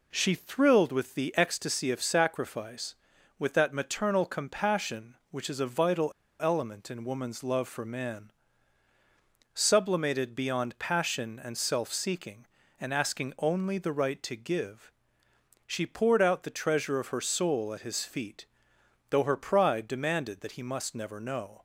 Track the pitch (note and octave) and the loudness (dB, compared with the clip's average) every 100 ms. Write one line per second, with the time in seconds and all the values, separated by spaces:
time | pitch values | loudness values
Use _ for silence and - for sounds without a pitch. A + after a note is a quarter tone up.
0 | _ - - F3 - - C#4 A#3+ D3+ C3 | _ 0 0 0 -4 4 8 8 6 2
1 | - - C3+ - E3+ - D#3 - C3 B2 | 0 -4 0 2 2 0 -4 -2 0 0
2 | - E3+ E3 - A#2+ A#2 G#2+ A#2 - - | 2 4 4 0 -6 -6 -10 -10 -12 -12
3 | _ _ _ _ C#3 - D3+ C#3 C#3 - | _ _ _ _ 2 4 2 0 -4 -2
4 | G#3 G3 F3 - C#3+ - G#3 G#3 - A2 | 2 2 2 -4 -6 -2 0 2 -2 -10
5 | A2+ - _ C#3 - C3+ B2+ B2 E3+ F3 | -12 -20 _ -8 -6 -2 -2 2 2 2
6 | D3+ - _ - D#3+ E3+ A#2 G#2 - A#2+ | 0 -4 _ -2 0 0 -2 -10 -12 -8
7 | A#2 C3 B2+ A2+ B2+ C3 A#2+ - A2+ B2 | -6 -4 -4 -6 0 0 0 -8 -8 -4
8 | B2 G#2+ G#2+ _ _ _ _ _ _ _ | -6 -6 -14 _ _ _ _ _ _ _
9 | _ _ _ _ _ - - G#3 G3+ F3+ | _ _ _ _ _ 0 4 4 4 0
10 | D3 C3+ B2 A#2+ C3 B2+ A#2+ - - F3 | 2 0 -2 -2 -2 0 -2 -6 -2 0
11 | D#3+ - A2+ A2+ C3 A#2 - B2+ A2 - | 0 -4 -6 -8 -10 -4 -2 -2 -2 -4
12 | - F3 - G#2 - _ _ _ C3 C#3 | -4 -6 -8 -18 -20 _ _ _ -2 0
13 | D3 - C3+ - D3+ F3+ F#3+ G3 E3+ D3 | 0 -2 -8 0 0 0 -2 -2 -2 0
14 | C3+ C#3 - A2+ A#2 F3 G2+ G#2+ - _ | 0 -2 -8 -10 -4 -4 -4 -10 -20 _
15 | _ _ _ _ _ _ - - - - | _ _ _ _ _ _ -10 -4 -4 2
16 | A3+ A3+ F#3 F3+ - - D#3+ D#3 C#3+ C3+ | 4 6 6 4 -4 -4 2 2 2 -2
17 | A#2+ B2 - - F3 C3 G#2+ G#2+ A#2+ - | -2 -4 -2 0 2 2 -2 -8 -6 -6
18 | - D3+ G#2 - - _ _ _ _ _ | -6 -6 -8 -12 -20 _ _ _ _ _
19 | _ C#3+ C#3 C3+ - G3 F3+ A2+ A2 B2+ | _ 2 2 0 4 4 4 2 -4 -4
20 | D3 E3 A#2 F#2+ A2 - B2 C3 - A2+ | -2 -2 -4 -8 -10 -10 -6 -6 -6 -8
21 | G#2+ G#2+ A#2 C3 G2+ G#2 | -8 -8 -6 -6 -6 -12